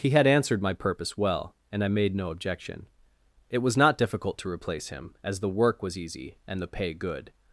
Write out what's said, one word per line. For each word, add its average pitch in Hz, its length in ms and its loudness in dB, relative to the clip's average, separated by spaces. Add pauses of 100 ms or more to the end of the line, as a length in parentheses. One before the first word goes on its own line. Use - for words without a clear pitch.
He 139 80 2
had 143 160 8
answered 135 380 4
my 95 100 0
purpose 87 420 -4
well, 92 380 0 (180)
and 104 120 0
I 101 40 2
made 101 280 2
no 92 160 -2
objection. - 560 -8 (640)
It 123 80 0
was 120 180 2
not 147 220 4
difficult 104 420 -2
to 95 100 -8
replace 85 420 -6
him, 69 340 -12
as 98 160 -4
the 104 80 -2
work 110 340 2
was 92 160 -6
easy 73 380 -10 (100)
and 95 160 -6
the 85 60 -6
pay 90 260 -4
good. 82 380 -8 (200)